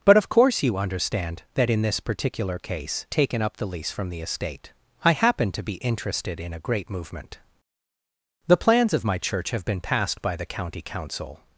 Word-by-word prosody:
But 200 Hz, +1 st, +11 dB
of 210 Hz, -, +4 dB
course 245 Hz, -, +6 dB
you 120 Hz, -8 st, +2 dB
understand 95 Hz, -2 st, -2 dB
that 125 Hz, -2 st, +3 dB
in 110 Hz, -2 st, +2 dB
this 110 Hz, -2 st, +1 dB
particular 90 Hz, -2 st, -3 dB
case... -, -, -5 dB
taken 130 Hz, -6 st, +1 dB
up 105 Hz, -, -2 dB
the 105 Hz, -, -3 dB
lease 85 Hz, -4 st, -5 dB
from 95 Hz, -3 st, -5 dB
the 85 Hz, -2 st, -7 dB
estate. 80 Hz, -, -6 dB, 0.3 s
I 170 Hz, -, +8 dB
happen 225 Hz, -, +3 dB
to 85 Hz, -, -5 dB
be 105 Hz, -, -4 dB
interested 115 Hz, +1 st, -3 dB
in 85 Hz, 0 st, -7 dB
a 85 Hz, -, -8 dB
great 105 Hz, +3 st, -3 dB
movement. 90 Hz, -5 st, -9 dB, 1.1 s
The 180 Hz, -, +8 dB
plans 230 Hz, +3 st, +5 dB
of -, -, +2 dB
my 95 Hz, -5 st, 0 dB
church 95 Hz, +1 st, -2 dB
have 115 Hz, -8 st, -3 dB
been 95 Hz, -4 st, -2 dB
passed -, -, 0 dB
by -, -, -2 dB
the -, -, -7 dB
county -, -, -6 dB
council. 75 Hz, +2 st, -8 dB
105 Hz, 195 wpm, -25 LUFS, 90-130 Hz, 1.1 s, But